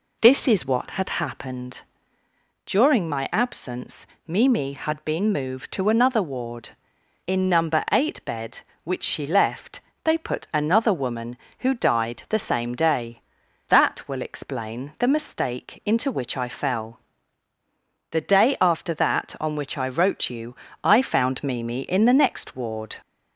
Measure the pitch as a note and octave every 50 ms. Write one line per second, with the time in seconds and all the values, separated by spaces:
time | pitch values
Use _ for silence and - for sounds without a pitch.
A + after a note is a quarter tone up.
0 | _ _ _ _ - A#3+ C4+ - - C4+ A3 F3+ - C3+ C3 B2 - - - -
1 | F#3+ - - - E3 C3+ B2 _ - C3 B2+ B2+ B2 B2+ B2+ - - _ _ _
2 | _ _ _ _ _ _ _ _ _ _ _ _ _ - - G3 A#3+ D4+ D4 G#3+
3 | E3+ D#3+ D3 C#3 C3+ - - F#3+ B3 B3 - - - - A#2+ B2 - - - -
4 | - _ - _ _ - E3 F3+ F3 C4+ A#3+ E3 C3+ C#3 C#3 - - D#3 D3+ -
5 | _ D#3 D#3 E3+ G3+ A3 G3 D3 C3 C3 C3 C3 - - - - F#3+ G#3 A3 A3+
6 | B3 C4 B3 A3+ F3+ D3 C3+ B2+ A#2+ A#2 A#2 A#2+ - - - _ _ _ _ _
7 | _ _ _ _ _ - F#3+ F#3+ F#3 F#3 F3+ E3+ E3 D#3+ E3 D3+ - - - A#3
8 | D4+ D4 - - _ - A#2+ A2+ A2+ A#2 - - - _ _ _ _ E3 F#3 -
9 | - - - - D3 C#3 E3+ G3 D#3+ A#2+ B2 - - - - - _ _ _ _
10 | _ D#4+ D#4+ D#4+ _ - C#3 - - _ - D3+ D3 D3+ E3+ A3 A3+ A#3 F#3+ D3
11 | C3+ B2 A#2 A#2 A#2 A#2 B2 _ - - _ _ - C4 C4+ - - D3 A#2+ A#2
12 | A2+ A#2 A#2+ - - _ - G#3+ - - D3+ A#2+ A#2+ A#2+ B2 A#2+ D#3+ D#3+ D3 B2+
13 | A#2+ A#2 A#2 - _ _ _ _ _ _ _ _ _ _ - B3 C4 - - -
14 | - - C3+ C3 B2+ - - - - - C#3 A#2+ A2 A2 A2+ A#2+ C3 D3 - _
15 | A#3+ B3+ C#4 D#4 - - - - C#3+ B2+ B2 B2+ _ - - - _ G3+ A3 A#3
16 | - C#4+ G3 C#3+ B2 - - C3+ B2 B2 - - - C#3 B2 A2+ A2 A2+ A#2 _
17 | _ _ _ _ _ _ _ _ _ _ _ _ _ _ _ _ _ _ _ _
18 | _ _ - D#3+ - - G3 F#3+ G#3+ C4+ C#4 - F#3+ F3+ E3 - - - D#3+ -
19 | D#3+ C3 A#2+ D3+ - - - - D#3 D#3 D3+ D3 C#3+ - - D3 C3 C3 B2+ D3
20 | F3+ G3+ - _ - - B2+ A#2 A2+ A#2 B2 - - - - _ - D#3+ G3+ B3
21 | C4 - - C#3+ B2+ C3 C3 - - C#3 B2+ A#2+ A#2 A#2 A#2+ B2+ - - - F#3+
22 | A3 A#3+ B3+ C4+ D4+ - - - - - - C3 B2 A2+ A2 A2 A2 G#2+ - -
23 | _ _ _ _ _ _ _